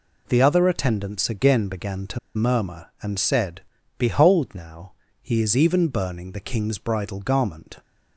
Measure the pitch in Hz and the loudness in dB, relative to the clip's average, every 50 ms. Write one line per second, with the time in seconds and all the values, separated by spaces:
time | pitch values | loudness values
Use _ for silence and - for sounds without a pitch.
0 | _ _ _ _ _ - 127 120 127 143 143 180 175 185 175 - - 131 110 101 | _ _ _ _ _ 0 2 4 4 4 4 4 2 2 0 0 0 0 0 0
1 | 101 98 104 - - - 110 95 - 139 135 117 104 95 95 87 - 101 95 95 | -2 -6 -6 -6 -6 -6 -4 2 4 4 4 4 0 -2 -4 -6 -6 -6 -6 -6
2 | 98 - - - _ _ _ 107 110 123 127 117 104 90 85 80 76 _ _ _ | -8 -6 -8 -10 _ _ _ 0 0 2 2 0 0 -4 -8 -12 -16 _ _ _
3 | - 104 101 - - - 143 123 101 87 82 - - _ _ _ _ _ _ _ | -6 -6 -4 -4 -2 0 0 0 -2 -2 -6 -14 -20 _ _ _ _ _ _ _
4 | 127 113 87 104 151 180 196 175 131 - - 92 82 82 80 82 90 95 _ _ | -2 0 4 6 6 6 6 4 0 -4 -8 -14 -14 -14 -16 -16 -16 -18 _ _
5 | _ _ _ _ _ - 117 113 110 107 110 131 156 170 170 180 175 151 - 110 | _ _ _ _ _ -2 0 0 0 2 2 4 4 4 4 2 2 2 0 -2
6 | 95 92 87 87 90 92 92 101 - - - 113 107 107 107 - _ 117 113 107 | -2 -2 -6 -8 -10 -10 -10 -10 -6 -2 -2 -2 0 -2 -4 -4 _ -4 -2 -2
7 | 104 - 101 98 98 - 135 135 127 98 78 78 - - - - _ _ _ _ | -4 -6 -8 -8 -2 0 0 2 0 0 -4 -8 -18 -20 -20 -20 _ _ _ _
8 | _ _ _ | _ _ _